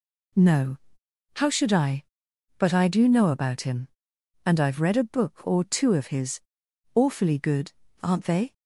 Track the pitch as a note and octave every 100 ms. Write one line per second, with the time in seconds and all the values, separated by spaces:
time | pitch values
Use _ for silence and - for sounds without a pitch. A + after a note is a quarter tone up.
0 | _ _ _ - F3+ D3+ C3+ C3+ - -
1 | _ _ _ - D4 - C4 F#3+ C#3+ C#3
2 | _ _ _ _ _ _ F3 F3+ F#3 G3
3 | B3 A#3+ F#3+ C3+ C3 B2+ C3+ B2 C3 _
4 | _ _ _ _ F#3 E3 C#3+ C3+ E3 A3
5 | A#3 C4+ F3 - F#3 F3+ F3+ - C4+ E3+
6 | - C3+ C3 - _ _ _ _ _ A3+
7 | C4+ - F3+ C#3+ D#3 C#3+ F3 _ - _
8 | F3+ F3+ F3+ F3 B3+ _